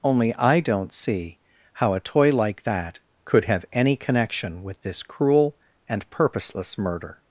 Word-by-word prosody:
Only 120 -4 +2
I 125 +8 +4
don't 105 - -2
see 85 -6 +1 0.3
how 100 - 0
a 95 - -2
toy 145 +8 +3
like 105 -6 -1
that 90 -7 -4 0.2
could - - +3
have - - -1
any 130 +3 +2
connection 115 - -2
with 95 0 -13
this 95 -3 -3
cruel 145 0 +2 0.3
and - - -6
purposeless - - -1
murder. 90 -4 -6
115 Hz, 155 wpm, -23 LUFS, 95-135 Hz, 0.3 s, I